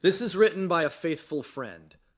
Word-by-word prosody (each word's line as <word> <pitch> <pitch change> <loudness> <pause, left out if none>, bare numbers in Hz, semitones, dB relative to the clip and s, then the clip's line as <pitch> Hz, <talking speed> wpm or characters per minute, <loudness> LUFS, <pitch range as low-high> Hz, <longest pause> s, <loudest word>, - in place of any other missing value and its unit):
This 190 +3 +5
is 225 -6 0
written 195 -2 +3
by 170 -2 +2
a 150 - +1
faithful 155 -2 -6
friend. 90 - -14
165 Hz, 195 wpm, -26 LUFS, 140-190 Hz, -, This